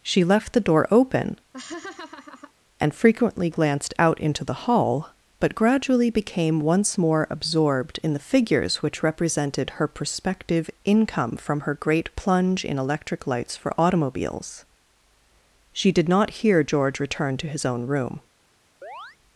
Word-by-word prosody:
She 190 - +3
left 200 +5 +2
the 245 - +5
door 165 -8 +3
open, 250 +6 +3 1.4
and 150 -1 +1
frequently 220 - +3
glanced 150 -3 -1
out 165 -1 +4
into 150 -2 -2
the - - -7
hall, 240 -1 +1 0.3
but - - 0
gradually 245 +1 +3
became 170 -8 -1
once 195 +7 +2
more 160 -3 +2
absorbed 150 -4 0
in 160 - -1
the 145 - -3
figures 230 - +1
which 150 0 -4
represented 155 -4 -1
her 150 - -2
prospective 165 +2 -4 0.2
income 215 +2 +1
from 150 -1 -4
her 145 0 -3
great 155 +2 -1
plunge 185 -1 +1
in 140 - -4
electric 145 +5 -5
lights 125 -3 -4
for - - -7
automobiles. 165 -5 -1 1.1
She 190 - +2
did 175 -1 +2
not 200 +6 +2
hear 205 -8 +5
George 140 -2 -1
return 140 -1 -3
to 165 - -6
his 155 -1 -6
own 120 -2 -3
room. 135 -3 -4
160 Hz, 140 wpm, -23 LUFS, 145-195 Hz, 1.4 s, the